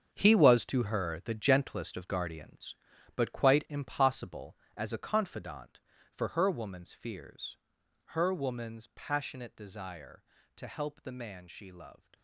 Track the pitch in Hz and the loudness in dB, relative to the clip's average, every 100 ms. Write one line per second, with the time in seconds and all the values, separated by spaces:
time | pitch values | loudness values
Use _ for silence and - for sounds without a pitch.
0 | _ - 202 220 143 120 - 131 104 107 | _ 4 6 10 10 8 4 -2 0 -2
1 | 87 80 - 110 - 135 - 98 80 95 | -2 -4 -4 -2 4 4 2 -6 -6 -8
2 | 90 95 85 80 - - - - _ - | -4 -2 -2 -6 -12 -16 -18 -18 _ -20
3 | - - 120 - 135 147 - 143 135 - | -10 -2 -2 4 6 6 2 -8 -8 2
4 | 135 - 92 71 71 - _ - 110 110 | 2 2 -8 -10 -12 -16 _ -8 -6 -6
5 | - 214 202 - 87 73 60 - _ _ | 0 -2 0 -8 -10 -12 -14 -20 _ _
6 | _ - 110 - 196 139 104 92 87 - | _ -6 -2 2 0 0 -6 -8 -12 -10
7 | 120 92 69 - - - _ _ _ _ | -8 -8 -12 -12 -12 -12 _ _ _ _
8 | _ 160 180 180 135 120 113 113 - - | _ -2 0 0 -4 -4 -8 -10 -16 -16
9 | - 147 - 131 120 - 101 104 92 85 | -2 -2 -2 -10 -12 -12 -10 -8 -8 -10
10 | 67 73 _ _ _ - 127 - 151 - | -14 -18 _ _ _ -14 -12 -6 -6 -6
11 | - 127 113 92 90 - 98 90 76 - | -12 -8 -10 -10 -14 -16 -14 -14 -16 -18
12 | _ _ | _ _